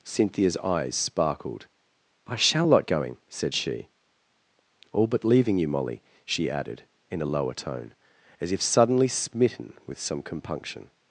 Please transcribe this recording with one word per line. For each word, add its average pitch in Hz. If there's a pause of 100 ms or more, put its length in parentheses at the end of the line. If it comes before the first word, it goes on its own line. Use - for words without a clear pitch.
Cynthia's 95
eyes 82
sparkled. 71 (600)
"I 117
shall 156
like 135
going," 67 (100)
said -
she 58 (1040)
"all 107
but 113
leaving 113
you, 80
Molly," 67 (220)
she 78
added, 65 (260)
in 85
a 73
lower 71
tone, 62 (440)
as 85
if 95
suddenly 127
smitten - (100)
with 69
some 73
compunction. 69 (200)